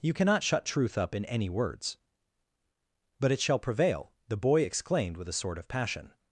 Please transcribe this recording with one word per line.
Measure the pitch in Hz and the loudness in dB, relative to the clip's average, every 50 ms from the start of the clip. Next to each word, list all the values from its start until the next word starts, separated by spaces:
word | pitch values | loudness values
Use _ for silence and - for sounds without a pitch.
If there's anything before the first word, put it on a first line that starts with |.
You | - 160 151 | 0 0 2
cannot | - 190 196 214 190 - | 2 4 4 4 2 2
shut | - 170 - - | 0 0 0 -2
truth | - - 147 127 110 - | -2 0 2 0 2 2
up | - 92 - - | 0 -2 0 -2
in | 104 104 | -4 -4
any | - 120 117 104 90 | -2 -2 -2 -2 0
words." | 87 107 120 87 62 - - - - _ _ _ _ _ _ _ _ _ _ _ _ _ _ _ _ _ _ _ _ _ _ _ _ _ | 0 -2 -2 -2 -4 -6 -8 -8 -8 _ _ _ _ _ _ _ _ _ _ _ _ _ _ _ _ _ _ _ _ _ _ _ _ _
"But | 135 131 | 2 2
it | 135 - | 2 2
shall | - - 143 123 | 2 2 2 0
prevail!" | - 131 110 113 170 185 104 73 - - _ _ _ - | 0 -2 0 2 2 2 2 0 -6 -12 _ _ _ -6
the | 113 | -6
boy | 101 123 131 147 160 | 0 2 4 4 4
exclaimed | 147 87 - - - - 175 165 104 87 82 | 4 2 -2 -6 -2 0 0 0 0 -2 -4
with | 85 90 87 | -6 -6 -6
a | |
sort | 87 - - 95 85 85 | -6 -4 -4 -4 -6 -6
of | 82 | -8
passion. | _ - 127 120 113 - - 71 - _ _ _ _ | _ -4 -4 -4 -4 -4 -8 -10 -16 _ _ _ _